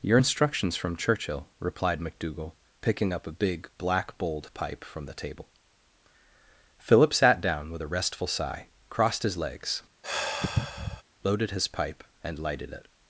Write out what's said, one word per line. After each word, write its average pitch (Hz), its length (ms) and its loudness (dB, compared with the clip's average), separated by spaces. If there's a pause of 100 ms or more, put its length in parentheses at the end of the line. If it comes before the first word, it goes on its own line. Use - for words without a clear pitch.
"Your 107 140 6
instructions 131 600 2
from 87 180 -2
Churchill," 76 540 0 (100)
replied 87 400 0
MacDougall, 80 560 -6 (240)
picking 104 320 2
up 87 160 -4
a 80 40 -8
big, 87 460 -2
black 90 400 0
bowled 78 360 -4
pipe 73 320 -6
from 76 200 -10
the 71 80 -12
table. - 360 -10 (1300)
Philip 131 360 8
sat 123 280 6
down 78 280 -2
with 80 140 -6
a 78 60 -6
restful 90 400 -2
sigh, - 400 -4 (220)
crossed - 340 2
his 95 140 0
legs, - 440 -4 (1400)
loaded 104 260 2
his 95 180 -2
pipe, 78 360 -6 (180)
and 82 160 -6
lighted 76 340 -4
it. - 160 -14 (220)